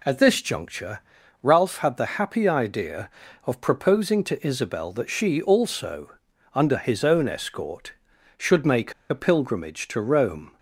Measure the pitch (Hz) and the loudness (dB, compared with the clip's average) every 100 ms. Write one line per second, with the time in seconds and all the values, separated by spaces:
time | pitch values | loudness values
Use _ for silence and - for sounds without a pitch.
0 | - 139 269 - - 82 - - 92 104 | -2 4 4 4 -4 -6 -6 -12 -10 -12
1 | _ _ _ _ 127 165 185 - 151 120 | _ _ _ _ 4 6 4 0 -2 -2
2 | 113 - 202 226 202 151 110 - 80 80 | -4 -2 -2 0 2 2 0 -4 -6 -8
3 | - - - - - 123 - 139 - 208 | -12 -18 -20 -10 -8 -2 0 2 2 2
4 | 196 208 185 156 151 127 101 82 85 104 | 2 0 0 -4 -4 -4 -4 -4 -6 -8
5 | 117 - 208 151 202 208 233 - 82 78 | -6 -2 0 0 2 2 2 -4 -8 -10
6 | 73 - _ _ _ 131 151 120 - 110 | -14 -20 _ _ _ 0 2 2 -2 0
7 | 147 170 127 78 - - 73 85 - _ | 2 2 0 -4 -10 -8 -10 -10 -16 _
8 | _ _ _ _ - 175 143 123 110 - | _ _ _ _ 2 2 4 0 0 -12
9 | _ - - 165 127 101 80 78 - 117 | _ -2 2 2 0 -4 -6 -10 -8 -6
10 | 107 147 117 78 78 _ | 0 2 2 -2 -16 _